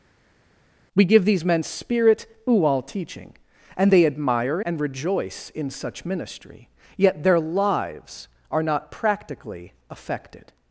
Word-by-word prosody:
We 200 +1 +7
give 215 +1 +6
these 195 -5 +2
men 170 -2 +2
spirit 230 +5 +1 0.2
ual 155 - +3
teaching, 185 -5 -10 0.4
and 195 +1 +3
they 175 -3 +8
admire 140 +1 -1
and 170 -3 -4
rejoice 150 +7 -4
in 145 -3 -6
such 135 - -8
ministry; 190 +2 -9 0.3
yet 190 -6 +2
their 185 -2 +5
lives 190 +5 -3 0.2
are 155 - 0
not 150 -1 -2
practically 175 - -5 0.2
affected. - - -10
170 Hz, 125 wpm, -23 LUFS, 150-195 Hz, 0.4 s, they